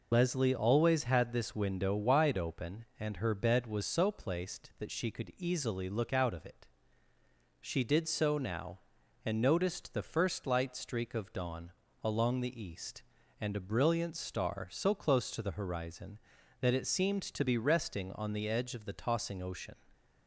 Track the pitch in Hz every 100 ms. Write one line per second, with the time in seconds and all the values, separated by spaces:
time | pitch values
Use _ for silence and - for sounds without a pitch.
0 | _ 117 127 127 131 131 113 139 165 160
1 | 120 127 120 120 110 107 101 95 95 104
2 | 107 143 156 98 82 - 87 104 113 -
3 | 107 92 113 101 113 123 120 104 - -
4 | 196 - - 87 92 - - - 104 -
5 | 117 - 107 - 175 175 135 95 92 104
6 | 120 131 127 85 - - - _ _ _
7 | _ _ _ _ _ _ - 135 117 151
8 | 160 - 151 147 117 85 87 90 _ _
9 | _ _ 113 110 123 165 180 - - 110
10 | - 156 180 - 139 127 131 - - 120
11 | 120 117 101 95 87 82 85 - _ _
12 | 110 107 117 127 123 123 95 82 - -
13 | - _ _ _ 104 101 92 110 151 165
14 | 170 160 - 110 98 - 98 - 196 208
15 | - 131 - - 101 87 95 85 82 -
16 | 92 104 _ - _ _ 123 123 98 -
17 | 190 202 - - 135 120 120 165 - 104
18 | 92 101 107 104 107 117 127 120 104 -
19 | - 117 - 95 90 92 - - - _
20 | _ _